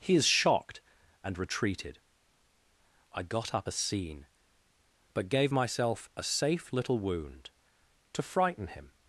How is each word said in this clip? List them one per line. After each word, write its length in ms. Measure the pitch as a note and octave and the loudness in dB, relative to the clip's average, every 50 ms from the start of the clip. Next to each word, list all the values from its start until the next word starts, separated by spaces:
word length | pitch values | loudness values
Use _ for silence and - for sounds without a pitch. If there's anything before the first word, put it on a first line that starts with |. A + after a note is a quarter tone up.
He 140 | - - F#3 | 4 6 6
is 100 | D#3+ B2 | 6 8
shocked, 560 | - - - - E3+ C3 - - - - - _ _ _ _ _ _ _ _ - | 6 4 6 6 4 4 4 0 -6 -18 -18 _ _ _ _ _ _ _ _ -6
and 140 | G2 F#2+ | -6 -4
retreated. 600 | F2 F#2+ - - - A#2 G2+ F2+ - - C#2 C2 - _ _ _ _ _ _ _ _ _ _ _ _ _ _ _ _ _ _ _ _ _ _ - | -4 -4 -4 -2 0 0 0 0 -2 -6 -10 -12 -14 _ _ _ _ _ _ _ _ _ _ _ _ _ _ _ _ _ _ _ _ _ _ -8
I 100 | F#2 F#2 | -8 -6
got 300 | E2+ A2+ A2+ A2+ - - | -2 -4 -4 -2 0 -2
up 160 | G#2+ - | -2 -2
a 40 | G#2 | -2
scene, 560 | - - - - G#2+ G2+ F#2 D#2+ D2+ C#2+ C#2+ _ _ _ _ _ _ _ _ _ _ _ _ _ _ _ _ _ _ | -4 -2 -2 -2 -2 -2 -2 -4 -8 -12 -14 _ _ _ _ _ _ _ _ _ _ _ _ _ _ _ _ _ _
but 160 | - G2+ F#2 | -4 -2 0
gave 240 | C3 C3+ C#3+ C#3 C#3 | 2 2 2 4 4
myself 560 | C3+ B2 A2 - - B2 A#2 A2 - - - _ | 2 2 2 0 0 0 0 0 -2 -6 -12 _
a 60 | - - | -8 -6
safe 500 | - - - D3+ D3 E3+ E3+ - - - | -4 -2 0 0 0 0 -2 -4 -4 -4
little 260 | B2+ A#2+ - B2+ A2+ | -2 0 2 0 0
wound, 520 | G2 F#2+ F2+ E2 D2+ C#2 C2 C2 - - _ _ _ _ _ _ _ _ _ _ _ _ | 2 0 -2 -2 -4 -8 -12 -16 -20 -20 _ _ _ _ _ _ _ _ _ _ _ _
to 100 | - - | -8 -8
frighten 460 | D3 - - F#3+ F#3 F3+ F3 - G2 | -8 -2 0 2 2 2 0 -4 -8
him. 240 | E2+ - - C#2+ C#2 _ _ _ | -8 -10 -14 -16 -18 _ _ _